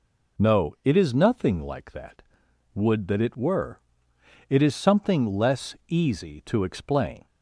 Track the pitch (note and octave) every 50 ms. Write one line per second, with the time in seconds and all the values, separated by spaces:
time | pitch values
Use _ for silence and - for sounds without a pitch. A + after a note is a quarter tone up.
0 | _ _ _ _ _ _ _ - G2 A2 A2 G2+ E2+ D2+ - _ _ C3 D3 G3+
1 | F#3+ C#3+ A#2 C3+ F3 A3+ B3 _ - C#3 F#2+ E2 C#2+ C#3+ C3+ C3 _ - - C3
2 | C3+ - - - _ _ _ _ _ _ _ _ _ _ _ G2 G#2 A2+ A2 A2
3 | G2 E2+ G2+ G2+ A2+ A2+ - B2+ A#2 E3 F#3+ D3+ D2+ B1+ - _ _ _ _ _
4 | _ _ _ _ _ _ - - _ _ C#3 C#3 D3 D3 - - - F#3+ G3+ G3+
5 | - - F#3+ D3+ B2 G#2 F#2+ G2 A2 B2+ C#3 - - - - _ _ _ E3+ E3+
6 | E3+ D3 G#2 E2 - D#2 D2 D#2 _ - - A2 F#2+ F2+ - - - - C#3+ C#3+
7 | D#3+ F3 B2 G2+ - _ _ _